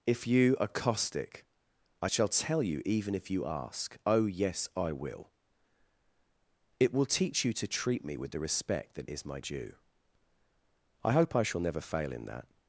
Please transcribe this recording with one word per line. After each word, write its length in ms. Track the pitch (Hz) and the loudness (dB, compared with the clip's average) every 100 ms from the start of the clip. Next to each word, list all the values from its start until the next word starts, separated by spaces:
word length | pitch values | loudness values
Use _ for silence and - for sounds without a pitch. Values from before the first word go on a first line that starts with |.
"If 220 | - 120 117 | 2 0 4
you 300 | 127 127 131 | 6 6 4
are 80 | 110 | 0
caustic 760 | - 120 107 - 73 55 - _ _ _ _ _ _ | 0 0 0 -2 -2 -6 -12 _ _ _ _ _ _
I 60 | |
shall 240 | 95 - 104 | 0 2 2
tell 340 | - - 160 | 2 0 0
you 180 | 104 73 | 0 0
even 300 | - 110 101 | 0 0 0
if 140 | 98 - | -4 -2
you 160 | 95 | -2
ask. 520 | 69 78 58 - - - - | -2 -4 -6 -8 -10 -2 2
Oh, 200 | 113 107 | 4 2
yes, 420 | 90 98 85 - - | 0 -2 -2 -6 -2
I 160 | 85 | -2
will. 400 | 71 69 50 - _ _ _ _ _ _ _ _ _ _ _ _ _ _ _ | -2 -6 -8 -16 _ _ _ _ _ _ _ _ _ _ _ _ _ _ _
It 140 | 120 | 2
will 140 | 127 135 | 4 2
teach 380 | - 190 - | 2 0 0
you 100 | 123 | -2
to 120 | 110 104 | -2 -4
treat 380 | - 123 123 | -2 -2 -2
me 140 | 76 67 | -4 -6
with 140 | 67 | -6
the 80 | 80 | -6
respect 560 | 78 - - 87 - - | -2 -4 -2 -4 -4 -12
that 120 | 62 | -10
is 160 | 73 | -10
my 160 | 73 69 | -8 -10
due." 360 | - 69 53 - _ _ _ _ _ _ _ _ _ _ _ _ | -8 -8 -8 -14 _ _ _ _ _ _ _ _ _ _ _ _
"I 120 | 110 | 2
hope 240 | 139 165 120 | 4 4 2
I 80 | |
shall 160 | 107 87 | 0 0
never 200 | 87 78 | -2 -2
fail 320 | - 80 73 | -4 -4 -4
in 120 | 60 | -6
that." 240 | 53 58 - _ | -10 -12 -14 _